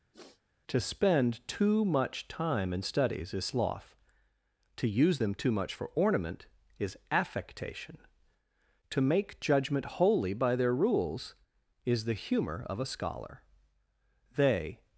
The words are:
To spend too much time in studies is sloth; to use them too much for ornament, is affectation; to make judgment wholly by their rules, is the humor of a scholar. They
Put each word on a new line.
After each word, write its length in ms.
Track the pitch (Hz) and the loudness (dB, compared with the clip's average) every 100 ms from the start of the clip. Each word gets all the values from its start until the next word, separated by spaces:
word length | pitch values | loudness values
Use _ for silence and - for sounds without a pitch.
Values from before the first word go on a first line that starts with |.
| _ - - _ _ _ - | _ -20 -20 _ _ _ -2
To 120 | 131 | -2
spend 640 | - - 196 160 123 117 - | -2 2 4 6 4 0 -10
too 400 | - 208 214 208 | 0 2 4 2
much 400 | 143 127 - - | 2 0 -6 -12
time 480 | - 165 120 95 | -4 0 0 0
in 80 | 90 | -2
studies 520 | - - 127 - 90 | -2 0 0 0 -4
is 120 | 98 | -4
sloth; 520 | - 127 95 101 - _ _ _ _ _ _ _ _ - | -2 0 0 -2 -12 _ _ _ _ _ _ _ _ -4
to 100 | 120 | 0
use 320 | 101 165 151 | 4 4 4
them 160 | 107 | -2
too 180 | 98 131 | 0 0
much 220 | 107 90 | 0 -2
for 160 | - - | -6 -6
ornament, 520 | - 202 156 82 - - _ _ - | 0 2 2 -2 -8 -16 _ _ -6
is 200 | 98 - _ | -6 -6 _
affectation; 840 | 165 - - - - - - - 160 - _ _ _ _ _ _ _ _ | -2 -2 -6 -8 -10 -10 -10 -14 -18 -20 _ _ _ _ _ _ _ _
to 100 | - | 0
make 400 | 131 175 - - | 2 2 -2 -8
judgment 460 | - 139 135 139 | 0 2 2 -2
wholly 480 | 135 - 185 214 95 | -4 2 4 4 0
by 240 | 104 127 123 | 0 0 2
their 180 | 123 | 2
rules, 580 | 127 214 175 82 95 - - _ _ _ _ | 2 2 2 0 -4 -10 -18 _ _ _ _
is 180 | - 120 | -2 -2
the 100 | 110 | 0
humor 540 | 110 - 247 104 80 - | -4 -2 -2 0 -4 -6
of 140 | 101 | -6
a 100 | 127 | -6
scholar. 520 | - 87 - - - _ _ _ _ _ _ _ _ _ | -4 -6 -6 -12 -16 _ _ _ _ _ _ _ _ _
They 460 | - 139 98 78 - _ | 2 4 4 -2 -10 _